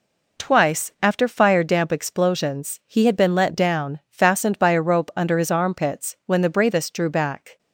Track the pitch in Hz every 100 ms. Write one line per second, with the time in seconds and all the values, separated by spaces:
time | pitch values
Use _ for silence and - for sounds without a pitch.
0 | _ _ _ _ - 254 160 156 - _
1 | 202 - 247 - 208 185 165 175 165 156
2 | - - 180 180 147 139 143 - _ 226
3 | 226 196 185 180 190 170 180 165 143 151
4 | _ - 185 196 220 202 180 170 165 175
5 | 165 - 170 165 165 170 185 185 151 -
6 | - - - 180 180 180 226 180 - -
7 | 165 160 147 135 - _ _